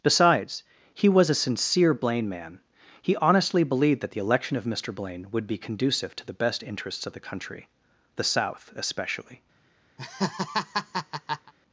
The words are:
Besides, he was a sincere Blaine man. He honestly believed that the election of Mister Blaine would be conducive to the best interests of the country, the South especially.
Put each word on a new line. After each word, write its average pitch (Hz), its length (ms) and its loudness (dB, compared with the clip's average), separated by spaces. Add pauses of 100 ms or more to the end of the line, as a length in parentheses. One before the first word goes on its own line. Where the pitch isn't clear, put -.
Besides, 147 600 4 (300)
he - 140 4
was 185 220 6
a 147 60 2
sincere 151 580 2
Blaine 120 340 -2
man. 87 320 -10 (420)
He 185 160 0
honestly 175 460 4
believed 135 380 2
that 101 100 -6
the - 80 -6
election 120 380 0
of 104 80 -6
Mister 110 260 -4
Blaine 95 400 -10
would 110 160 -2
be 107 100 -2
conducive 113 580 -2
to - 100 -14
the 101 80 -10
best 117 300 -2
interests 101 440 -8
of 101 60 -8
the - 80 -14
country, - 480 -12 (480)
the - 80 -4
South - 520 -2
especially. - 680 -8 (2250)